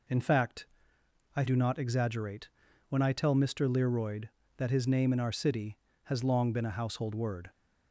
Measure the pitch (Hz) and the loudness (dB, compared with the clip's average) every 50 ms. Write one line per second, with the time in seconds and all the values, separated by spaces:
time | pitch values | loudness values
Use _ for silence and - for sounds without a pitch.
0 | _ _ 131 123 - - 156 135 120 - _ - - _ _ _ _ _ _ _ | _ _ -2 0 2 4 2 2 2 0 _ -18 -20 _ _ _ _ _ _ _
1 | _ _ _ _ _ _ _ 143 135 120 131 127 127 123 131 - 139 120 117 127 | _ _ _ _ _ _ _ -2 0 2 2 2 2 2 0 -2 -4 -2 0 0
2 | 120 117 113 113 107 104 101 107 - - _ _ _ _ _ _ _ _ 135 135 | 0 0 -2 -4 -6 -6 -8 -12 -16 -20 _ _ _ _ _ _ _ _ 0 2
3 | 135 135 127 - - 151 139 135 139 135 - - 147 131 123 131 127 123 120 117 | 2 2 2 2 2 2 4 4 2 2 0 0 0 2 2 2 2 2 0 0
4 | 110 107 104 104 110 - _ _ _ _ _ - 131 123 135 135 117 127 131 131 | -2 -4 -6 -8 -10 -12 _ _ _ _ _ -6 -2 0 0 0 2 2 2 4
5 | 131 131 127 123 120 117 113 - - 151 123 113 104 107 107 _ _ _ _ _ | 4 2 2 2 0 -2 -4 0 -2 -2 0 0 -6 -8 -10 _ _ _ _ _
6 | _ - 139 120 123 131 127 123 120 120 110 120 113 110 104 107 117 107 - - | _ -6 -4 -2 0 2 2 2 2 2 0 0 -2 -2 -4 -4 -6 -6 -4 -6
7 | 113 110 104 110 117 110 95 87 87 - _ _ _ _ _ _ _ _ | -6 -4 -4 -4 -4 -4 -4 -8 -12 -16 _ _ _ _ _ _ _ _